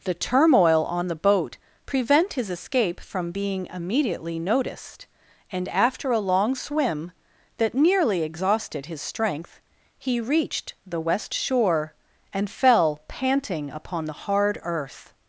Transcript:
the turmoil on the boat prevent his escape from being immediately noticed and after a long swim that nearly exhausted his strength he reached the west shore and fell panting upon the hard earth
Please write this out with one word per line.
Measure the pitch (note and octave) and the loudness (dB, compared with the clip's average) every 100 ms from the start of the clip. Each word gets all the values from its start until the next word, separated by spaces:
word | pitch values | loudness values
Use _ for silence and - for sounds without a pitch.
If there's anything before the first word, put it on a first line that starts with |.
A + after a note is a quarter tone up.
the | - | -4
turmoil | F3 - B3+ D#4+ B3 E3+ D#3+ | -6 0 4 6 6 6 4
on | - F3 F3+ | 2 -2 -2
the | |
boat | D#3+ G3 G3+ C#3+ - _ _ | 0 2 2 0 -10 _ _
prevent | - C4+ A#3 C#4+ G4 | -4 -4 2 2 2
his | - G3+ | -2 -4
escape | F3 - C4 G3 F3 | -6 -2 0 0 -4
from | - F#3+ E3+ | -6 -4 -4
being | F#3 G3+ F#3+ F#3 | -4 -4 -4 -6
immediately | F3+ F3 B3 C4 F3 E3+ E3 | -6 -2 0 0 -2 -4 -4
noticed | E3+ B3+ E3+ - - - - _ _ _ _ | 0 0 0 -8 -16 -20 -20 _ _ _ _
and | F#3 F3+ | -6 -2
after | F3 A#3+ - C4+ | 2 0 0 -2
a | A#3 | 0
long | G3 F#3 G#3+ | 2 2 2
swim | C4 - D4 B3+ D3+ E3+ _ _ _ _ - | -2 -2 0 0 -2 -6 _ _ _ _ -2
that | A3+ | 0
nearly | B3 D#4+ G4 C#4 F#3 | 4 4 4 2 2
exhausted | D#3 D#3+ F#3+ A3 - C#3+ | -2 -2 0 0 -2 -8
his | C#3+ D#3+ | -8 -10
strength | - - A3 D3+ E3+ - _ _ _ _ | -10 -2 -2 -2 -8 -18 _ _ _ _
he | C4+ A#3+ | -2 -2
reached | A3+ D#4 C4+ - - _ | 2 0 0 -6 -10 _
the | F#3+ E3+ | -6 -2
west | E3 G3 - | 0 -2 -2
shore | - - B3+ G#3 D#3+ D#3 _ _ _ _ | -6 0 2 2 2 -2 _ _ _ _
and | F#3+ G3+ | -4 -4
fell | - C4 A3+ D#3+ D3 - | 2 4 6 4 0 -10
panting | - C4 C#4 - D#3+ D3 | -4 0 0 0 -4 -4
upon | D#3 - E3+ | -8 -6 -4
the | D#3 | -4
hard | D3+ - G3+ G#3 G3+ | -6 -2 2 2 0
earth | E3+ E3+ C3+ - - _ | -4 -4 -6 -12 -20 _